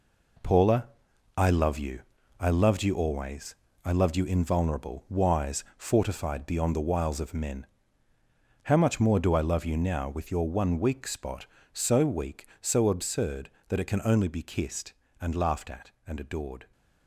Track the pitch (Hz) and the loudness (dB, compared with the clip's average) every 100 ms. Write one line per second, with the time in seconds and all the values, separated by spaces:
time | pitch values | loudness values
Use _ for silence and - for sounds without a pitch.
0 | _ _ _ _ - 92 101 117 - _ | _ _ _ _ 2 6 6 4 -2 _
1 | _ _ _ - 92 87 78 71 69 64 | _ _ _ 2 4 6 2 0 -8 -10
2 | - _ _ _ 87 85 107 92 98 92 | -16 _ _ _ 0 4 4 4 -2 0
3 | 80 71 67 71 - - _ _ 87 90 | -2 -4 -8 -10 -14 -20 _ _ -2 2
4 | 90 85 92 92 82 87 82 71 67 65 | 4 2 0 0 2 2 2 -2 -8 -12
5 | _ 95 92 80 69 69 - _ - 117 | _ 0 2 2 0 -6 -10 _ 0 2
6 | 101 - 80 71 73 82 82 78 78 87 | 2 -4 -6 -6 -4 0 0 0 0 0
7 | 80 73 76 82 76 67 - _ _ _ | 0 -4 -6 -6 -6 -8 -14 _ _ _
8 | _ _ _ _ _ _ - 151 156 - | _ _ _ _ _ _ 0 4 4 2
9 | 110 101 87 82 78 85 82 80 90 82 | 4 4 4 2 2 0 -2 -2 0 -2
10 | 67 73 - 90 82 92 95 85 113 131 | -4 -8 -6 -4 -2 0 0 2 0 -2
11 | - - 67 65 - _ _ - - 120 | -10 -10 -10 -12 -16 _ _ -8 0 2
12 | 156 87 71 - - _ - 123 110 90 | 2 -2 -6 -10 -20 _ -2 2 2 0
13 | - - 90 67 67 _ _ 92 90 101 | -4 -4 -4 -4 -12 _ _ -4 -2 -2
14 | 113 113 92 80 - - 73 - - _ | 2 2 2 -4 -6 -6 -6 -8 -14 _
15 | _ _ 87 85 85 73 - 64 - _ | _ _ -4 0 0 -2 -6 -16 -18 _
16 | - 76 65 80 71 64 - _ _ _ | -12 -10 -8 -8 -8 -12 -18 _ _ _